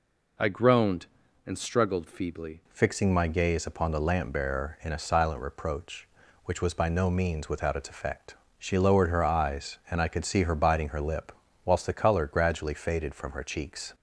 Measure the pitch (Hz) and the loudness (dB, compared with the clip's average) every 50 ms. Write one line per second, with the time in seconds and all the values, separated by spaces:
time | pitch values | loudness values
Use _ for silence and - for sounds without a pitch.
0 | _ _ _ _ _ _ _ - 110 107 92 - 113 123 127 120 113 101 92 85 | _ _ _ _ _ _ _ -2 -2 -2 0 4 6 6 6 6 4 2 0 -2
1 | - _ _ _ _ _ _ _ _ - 98 - - - - 123 113 95 95 90 | -6 _ _ _ _ _ _ _ _ -10 -8 -8 -8 -2 2 2 2 2 0 -4
2 | 80 - - - 95 87 78 80 82 80 80 82 _ _ _ - 123 101 - - | -6 -8 -8 -8 -8 -8 -6 -8 -12 -12 -12 -14 _ _ _ 0 0 0 2 0
3 | 110 95 92 87 85 82 80 90 85 85 82 80 - - - - 82 82 78 76 | 2 4 4 4 2 2 2 2 2 2 0 0 -4 -6 -4 -4 -2 -2 0 0
4 | 78 80 90 90 69 60 69 73 67 67 67 67 69 76 80 _ - 82 76 73 | 0 0 0 0 -2 -4 -4 -4 -2 -2 -2 -4 -4 -6 -10 _ -8 -8 -6 -6
5 | - - 87 82 80 80 76 60 65 69 - - - 82 73 73 - - - - | -2 2 2 2 4 2 0 -6 -8 -10 -10 -8 -6 -4 -6 -6 -8 -12 -18 -18
6 | - _ _ - - - _ _ _ - 90 - - 87 - - 85 82 85 90 | -18 _ _ -20 -20 -20 _ _ _ -8 -4 -2 -2 -2 0 0 -2 0 2 0
7 | 92 92 90 90 92 90 80 76 73 - 76 - - 73 71 71 - - - - | 0 2 2 0 0 0 -2 -4 -4 -6 -6 -2 -2 -2 -2 -4 -8 -10 -14 -8
8 | - 71 69 - _ - - _ _ _ _ _ - - 98 92 92 98 98 98 | -6 -6 -6 -8 _ -20 -20 _ _ _ _ _ -6 -2 0 4 6 6 6 6
9 | 92 85 87 85 82 76 82 80 78 71 69 71 - - - - _ - 87 82 | 6 4 2 2 2 2 2 2 0 0 -2 -6 -8 -12 -16 -16 _ -6 -2 -2
10 | 82 80 - 87 82 - - 101 92 82 82 78 82 80 80 80 78 71 76 76 | -2 0 -2 -4 -4 0 2 2 2 2 2 4 4 4 4 2 0 -4 -4 -4
11 | 73 76 78 76 - - - _ _ _ _ _ _ - 92 87 - - 92 - | -4 -2 -4 -4 -6 -10 -20 _ _ _ _ _ _ 2 2 2 2 -4 -4 2
12 | - 110 107 87 76 73 - 85 82 85 82 - 80 76 73 - - 85 85 82 | 4 4 4 4 0 0 2 2 2 2 2 -2 -4 -6 -6 -4 -4 -2 -2 -2
13 | 76 71 - - - 71 73 71 69 - - 82 73 - - - - - - _ | -2 -4 -8 -8 -10 -8 -8 -8 -10 -6 -6 -6 -6 -8 -10 -14 -14 -14 -14 _